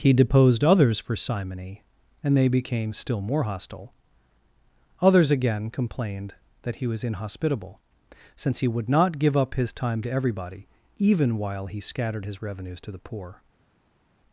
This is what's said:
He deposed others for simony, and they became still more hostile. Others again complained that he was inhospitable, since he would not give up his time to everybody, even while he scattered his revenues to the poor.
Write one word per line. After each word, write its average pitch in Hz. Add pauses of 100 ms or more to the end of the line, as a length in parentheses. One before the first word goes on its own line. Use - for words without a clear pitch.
He 135
deposed 127
others 147
for -
simony, 95 (400)
and 143
they 131
became 123
still 104
more 127
hostile. 101 (1040)
Others 180
again 117
complained 104 (300)
that 120
he 127
was 113
inhospitable, 110 (560)
since -
he 131
would 113
not 160
give 143
up 135
his 123
time 113
to 117
everybody, 101 (320)
even 160
while 98
he 104
scattered 110
his 101
revenues 92
to -
the 92
poor. 95 (880)